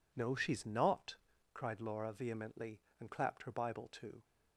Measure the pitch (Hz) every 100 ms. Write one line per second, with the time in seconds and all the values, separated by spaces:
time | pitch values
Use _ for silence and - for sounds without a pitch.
0 | _ - 117 131 - 117 110 107 170 -
1 | - - _ _ _ - 123 107 113 107
2 | 110 101 120 110 110 - 117 107 _ _
3 | 113 - 139 - - 120 120 110 120 -
4 | 113 117 _ _ _